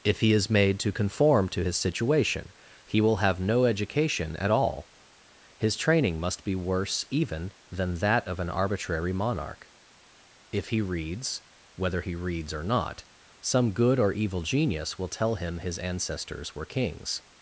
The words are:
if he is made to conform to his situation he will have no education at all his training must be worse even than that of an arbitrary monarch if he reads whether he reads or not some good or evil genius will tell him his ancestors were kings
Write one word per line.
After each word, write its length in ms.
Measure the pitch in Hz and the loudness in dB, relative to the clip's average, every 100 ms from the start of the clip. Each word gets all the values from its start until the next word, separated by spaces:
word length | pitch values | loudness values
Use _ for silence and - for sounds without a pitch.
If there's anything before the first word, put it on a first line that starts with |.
if 180 | 110 101 | 0 4
he 120 | 113 | 4
is 160 | 107 98 | 4 4
made 300 | 107 98 98 | 4 6 4
to 120 | 107 | 0
conform 560 | - 101 - 147 123 92 | 0 -2 4 6 6 4
to 140 | - | 0
his 140 | 90 | -2
situation 760 | - 92 - 120 151 110 - - - - - - | 0 -2 0 2 2 2 -2 -8 -20 -20 -20 -2
he 140 | 107 | 2
will 160 | 110 107 | 4 4
have 240 | 98 92 | 2 2
no 240 | 92 120 | 2 4
education 720 | 123 104 104 147 156 - 80 78 | 4 2 -2 0 0 -2 -4 -2
at 140 | 101 | 2
all 380 | 117 95 - - - - - - - - - | 2 2 -4 -12 -20 -20 -20 -20 -20 -20 -2
his 180 | 110 | -2
training 460 | - - 165 120 80 | 0 2 4 2 0
must 240 | 90 - | -4 -4
be 100 | - | -4
worse 500 | 95 90 92 95 - - | -2 0 -2 -2 -6 -4
even 420 | 143 143 80 90 - - | -4 -2 -4 -8 -12 -10
than 260 | 95 92 | -4 -2
that 300 | 87 104 120 - | 0 2 2 0
of 120 | 90 | -6
an 100 | 87 | -4
arbitrary 640 | - 98 101 - 80 87 | -2 -2 -2 -4 -2 -2
monarch 580 | 92 110 95 71 - - - _ _ - - - - - | -2 -2 -4 -6 -12 -20 -20 _ _ -20 -20 -20 -20 -6
if 160 | 101 - | -6 -2
he 120 | 113 | -2
reads 600 | 98 87 80 98 131 - - - - | 0 -2 -4 -6 -8 -10 -14 -20 -20
whether 260 | - 92 87 | -4 -2 -2
he 140 | 90 | -4
reads 380 | 85 90 85 76 | -4 -4 -4 -6
or 100 | 78 | -6
not 400 | 85 120 - - - - - - | -2 -2 -2 -10 -18 -20 -20 -12
some 320 | - 127 123 | 0 2 2
good 260 | 95 120 131 | 4 4 4
or 140 | 101 | 2
evil 300 | 98 107 92 | 2 -2 -2
genius 540 | 80 135 156 78 76 - | -2 0 0 -2 -6 -6
will 120 | 92 | -8
tell 280 | - 113 104 | -2 -2 0
him 240 | 87 85 | -4 -4
his 200 | 90 85 | -6 -6
ancestors 720 | 90 90 - 73 - 69 73 | -6 -4 -6 -8 -8 -10 -10
were 120 | 73 80 | -10 -6
kings 580 | 123 113 - - - - - | -4 -4 -6 -8 -10 -10 -20